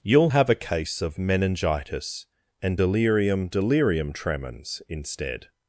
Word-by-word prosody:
You'll 150 +10 +6
have 140 -1 +4
a 115 - +7
case 80 -6 -4
of 85 +1 -4
meningitis 95 -5 -1 0.4
and 95 0 -1
delirium 100 -1 +2
delirium 95 - +1
tremens 65 -5 -6
instead. 75 -2 -7
95 Hz, 115 wpm, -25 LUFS, 80-110 Hz, 0.4 s, a